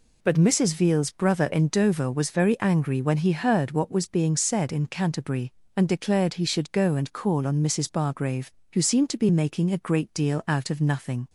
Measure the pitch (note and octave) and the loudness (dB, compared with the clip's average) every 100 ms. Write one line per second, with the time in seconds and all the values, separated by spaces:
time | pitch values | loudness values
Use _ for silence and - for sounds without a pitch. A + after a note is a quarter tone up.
0 | _ _ - D#3+ F3+ C#4 A3+ D#3+ F3 D#3 | _ _ 0 4 4 4 0 2 2 2
1 | C#3+ - F#3+ F3+ D3 D#3+ D#3 G3+ G#3 D#3+ | 0 -2 0 2 0 2 0 2 2 2
2 | C3 C3+ D3 F3 F#3+ A3+ G3 E3+ C#3+ C3 | -2 -2 -2 2 2 2 2 0 0 -2
3 | C#3 D3+ F#3 D#3+ B3 G#3+ C3+ D3+ D#3+ F#3+ | 0 0 0 0 2 2 0 -2 -2 -2
4 | F3 F3+ D#3+ D#3 - A3+ C#3 D3+ D3 - | -2 0 0 0 -2 -2 -2 -2 -4 -2
5 | F#3 D#3 C#3 C3 B2 - - - F3+ F3+ | -2 -2 -4 -6 -6 -12 -8 -2 0 0
6 | - G3 F3+ - E3+ - D3+ G3 F#3+ C#3 | 0 0 0 -2 -2 -2 -2 0 0 0
7 | C#3 - G#3 D3+ C3+ D3 D3+ - D3 E3+ | -2 -4 -2 0 0 0 0 -2 -4 -2
8 | D3 C#3 C#3 C3 C3 _ _ F#3 E3 B3 | -4 -2 -4 -4 -8 _ _ -2 2 2
9 | C#4+ A#3 G#3+ E3 D#3 - F3 F#3+ - D#3+ | 0 0 2 2 0 0 -2 -2 -2 -2
10 | D#3 - D3 D3 - C#3+ - D3 D3 C#3 | -2 -4 -2 -2 -2 -4 -2 -2 0 0
11 | - B2 B2+ | -4 -8 -6